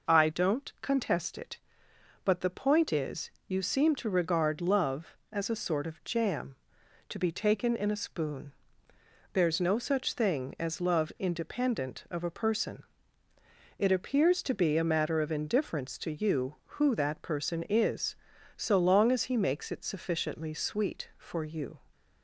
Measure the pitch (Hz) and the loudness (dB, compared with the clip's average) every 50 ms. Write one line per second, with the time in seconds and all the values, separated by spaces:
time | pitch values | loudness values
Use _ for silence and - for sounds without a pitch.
0 | _ - 165 160 156 160 160 - 180 185 214 277 _ - - _ - - 277 269 | _ 6 6 6 6 4 2 0 2 2 0 -2 _ -12 -16 _ -2 0 0 0
1 | - - 170 170 - - - - - _ - - _ _ _ _ _ _ _ _ | 2 0 -2 -2 -2 -8 -10 -12 -12 _ -14 -18 _ _ _ _ _ _ _ _
2 | - - _ _ _ 202 180 185 - 180 - - - 269 294 330 320 - - 147 | -20 -20 _ _ _ 0 0 2 0 -4 -4 0 2 4 4 4 4 2 0 -2
3 | 135 - - - - - _ _ _ _ 185 190 190 - - 262 294 320 294 - | -2 -4 -6 -8 -10 -12 _ _ _ _ -4 -4 -2 -2 0 2 2 2 2 0
4 | - 220 185 180 170 170 180 165 160 151 156 151 175 175 202 202 165 135 135 151 | -2 0 0 0 2 2 2 2 2 0 0 0 0 2 2 2 2 0 -2 -4
5 | 165 - - _ _ _ - 208 196 - 226 - - - 160 143 147 160 160 - | -8 -14 -20 _ _ _ -6 -6 -4 -4 -6 -6 -4 -4 -2 -2 -2 -6 -8 -10
6 | _ - - 233 226 208 160 131 127 135 131 _ _ _ _ _ _ _ _ - | _ -4 -2 0 0 0 0 -2 -6 -8 -12 _ _ _ _ _ _ _ _ -20
7 | _ _ - 165 180 170 165 - - 208 220 214 - 233 240 - 208 208 208 208 | _ _ -4 -2 -2 -2 -2 0 2 2 2 2 2 0 0 0 0 -2 -2 -2
8 | - - _ - 156 151 147 131 - 143 - _ _ _ _ _ _ _ _ _ | -6 -8 _ -4 -2 -2 -2 -6 -8 -12 -16 _ _ _ _ _ _ _ _ _
9 | _ _ _ _ _ _ _ 190 180 165 165 - 180 175 202 233 - - 285 262 | _ _ _ _ _ _ _ 2 2 2 2 2 2 2 2 0 0 0 -2 0
10 | - - - - 226 202 165 135 127 139 - - 165 165 160 - 180 180 175 165 | 0 -4 -2 0 0 0 2 0 -2 -6 -6 -4 -4 -4 -4 -2 0 2 2 2
11 | 156 156 - _ 190 180 175 - 160 _ - - 247 254 233 - 131 131 - - | 2 0 -4 _ -2 -2 -2 -2 -6 _ -4 -2 0 0 0 -2 -4 -6 -6 -12
12 | - - - 170 170 170 - - - 220 220 - - - 101 127 - _ _ _ | -12 -8 -6 -4 -4 -4 -4 0 0 0 0 0 -4 -6 -8 -12 -16 _ _ _
13 | _ _ _ _ _ _ _ _ _ _ _ _ - - - - 202 190 190 185 | _ _ _ _ _ _ _ _ _ _ _ _ -20 -20 -4 -2 2 2 2 0
14 | 190 - - 277 302 349 359 - - - 240 - 180 156 147 160 165 165 160 156 | 0 0 2 4 4 4 4 2 0 -4 0 2 2 2 4 2 2 2 2 2
15 | 156 156 165 160 156 151 156 147 151 151 - 269 302 - - 151 127 - - - | 2 2 2 0 0 0 0 -2 0 2 2 0 0 0 -4 -4 -4 -6 -10 -8
16 | - 165 151 147 214 214 165 131 127 135 - _ _ _ - - 294 294 233 160 | -6 -6 -4 0 0 2 2 2 0 -2 -6 _ _ _ -2 0 2 2 2 2
17 | 143 147 156 - - - 160 143 - - 170 165 165 - 202 226 220 156 113 - | 0 -2 -2 -6 -4 -4 -4 -4 -2 -4 -4 -4 -2 0 2 2 2 2 0 -2
18 | - - - - _ - - - - - - - - - 208 185 175 180 185 202 | -6 -8 -8 -10 _ -20 -20 -20 -20 -20 -14 -12 0 2 2 4 6 6 6 6
19 | 220 240 254 247 - - 254 233 190 135 143 - - - 160 - - - - 170 | 6 4 2 0 0 -2 0 0 2 0 0 -2 -4 -8 -8 -8 -6 -10 -10 -8
20 | - - 170 - - 160 - - 160 156 156 - - - - 208 214 165 - - | -4 -4 -2 -2 -2 -6 -6 -4 -6 -6 -6 -6 -8 -4 -2 -2 -2 -2 -4 -8
21 | - - - _ - - - 165 156 156 160 160 139 - - - - - _ _ | -14 -16 -16 _ -16 -8 -6 -6 -6 -4 -4 -6 -6 -6 -8 -14 -20 -20 _ _
22 | _ _ _ _ | _ _ _ _